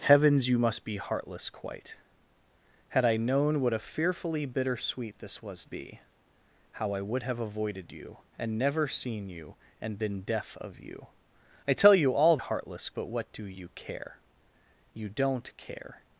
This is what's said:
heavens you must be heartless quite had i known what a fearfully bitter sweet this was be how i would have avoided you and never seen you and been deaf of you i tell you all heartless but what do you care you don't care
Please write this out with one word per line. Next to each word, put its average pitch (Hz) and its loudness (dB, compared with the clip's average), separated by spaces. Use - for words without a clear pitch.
heavens 143 6
you 127 4
must 117 2
be 107 -6
heartless - -6
quite - -12
had 123 2
i 113 6
known 139 4
what 127 4
a 110 0
fearfully 160 -2
bitter 127 0
sweet - -6
this - -8
was 98 -6
be - -10
how 104 -2
i 98 0
would 110 -2
have 123 -4
avoided 104 -4
you 76 -12
and 113 -4
never 143 0
seen 107 -4
you 85 -10
and 113 -4
been 101 -2
deaf - -4
of 98 -10
you - -12
i 143 4
tell 202 10
you 147 6
all 151 6
heartless - -6
but 90 -4
what 113 -4
do 104 -8
you 92 -10
care - -10
you 107 -6
don't 131 -2
care - -14